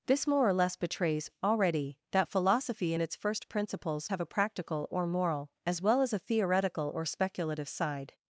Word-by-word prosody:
This 270 +2 +3
more 285 -6 +4
or - - +4
less 180 0 +2
betrays 165 -3 -1
already, 170 -10 +2
that 190 -3 +3
philosophy 195 - +1
in 165 - 0
its 165 0 -2
first 210 0 -3
principles 200 -5 -3
have 190 -3 -2
a - - 0
practical 180 -4 -2
or 180 -1 0
moral, 170 -5 -1
as 175 -1 0
well 225 +7 +4
as 255 -4 +1
a 205 - +1
theoretical 185 -7 +1
or 165 -1 -2
speculative 160 -5 -2
side. 145 -4 -4
180 Hz, 180 wpm, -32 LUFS, 160-205 Hz, -, more